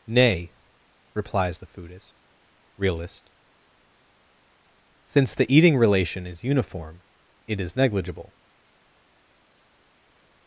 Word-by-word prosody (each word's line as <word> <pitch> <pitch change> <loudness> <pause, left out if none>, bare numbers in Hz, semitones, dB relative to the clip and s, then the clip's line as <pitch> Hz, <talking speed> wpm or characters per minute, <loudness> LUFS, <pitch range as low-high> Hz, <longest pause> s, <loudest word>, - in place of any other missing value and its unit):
Nay, 115 -7 +3 0.6
replies 95 -3 -3
the - - -18
foodist 90 0 -19 0.6
(realist): 85 -3 -5 1.7
Since 140 -5 +1
the 130 - 0
eating 160 0 +8
relation 95 -6 +2
is 90 -1 -13
uniform, 90 - -4 0.4
it 105 -2 -5
is 90 +4 -7
negligible. 100 -9 -2
95 Hz, 80 wpm, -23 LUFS, 90-125 Hz, 1.7 s, eating